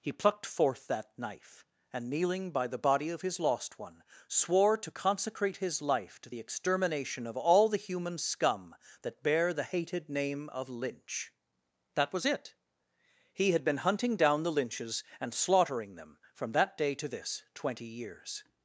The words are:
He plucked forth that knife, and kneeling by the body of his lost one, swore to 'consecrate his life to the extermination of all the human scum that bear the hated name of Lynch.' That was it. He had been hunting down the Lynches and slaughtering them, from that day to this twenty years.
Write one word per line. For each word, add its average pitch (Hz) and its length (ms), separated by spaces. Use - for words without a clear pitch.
He 147 100
plucked - 360
forth 139 400
that 110 300
knife, - 460
and 120 160
kneeling 180 400
by 135 160
the 123 140
body 143 300
of 170 120
his 185 180
lost 139 380
one, 87 260
swore 196 500
to 214 120
'consecrate 196 720
his 180 240
life 127 400
to 120 80
the 120 120
extermination 156 840
of 113 100
all 170 320
the 214 140
human 175 380
scum 95 560
that - 200
bear 165 320
the 143 100
hated 165 460
name 143 400
of 127 180
Lynch.' - 640
That 147 180
was 180 140
it. - 280
He 196 200
had 156 120
been 143 140
hunting 208 380
down 151 260
the 165 100
Lynches 120 500
and 123 140
slaughtering 131 640
them, 78 220
from 113 180
that 170 240
day 143 180
to 143 140
this - 360
twenty 120 320
years. 113 580